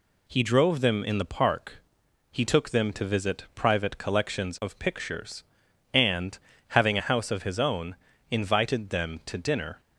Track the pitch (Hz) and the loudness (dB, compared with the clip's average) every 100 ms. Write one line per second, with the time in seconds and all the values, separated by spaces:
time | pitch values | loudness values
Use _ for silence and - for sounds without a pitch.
0 | _ _ _ 131 110 123 175 156 123 107 | _ _ _ -2 4 4 4 4 2 2
1 | 107 107 90 - 123 82 - - _ _ | 0 -2 -2 2 2 2 -10 -20 _ _
2 | _ _ _ - 117 156 - 120 107 95 | _ _ _ -4 2 2 2 0 0 -2
3 | 98 101 95 - - - 117 107 101 - | -2 0 -2 -6 -12 -2 2 2 0 -6
4 | - 101 - - 92 85 101 - 185 - | -2 0 0 -4 -6 -6 -8 -4 -6 -4
5 | - 78 - - _ _ _ _ _ 135 | -8 -8 -10 -16 _ _ _ _ _ 2
6 | 117 87 92 - _ _ _ 123 107 101 | 4 0 -4 -8 _ _ _ 4 4 2
7 | - 123 - 101 101 95 143 95 85 87 | 0 -2 0 -4 -4 -2 -2 -2 -6 -12
8 | _ _ _ 117 98 104 117 123 98 90 | _ _ _ -4 2 2 2 -2 -2 -4
9 | 82 80 - 98 87 135 78 - _ | -4 -8 -10 -6 -4 -4 -6 -12 _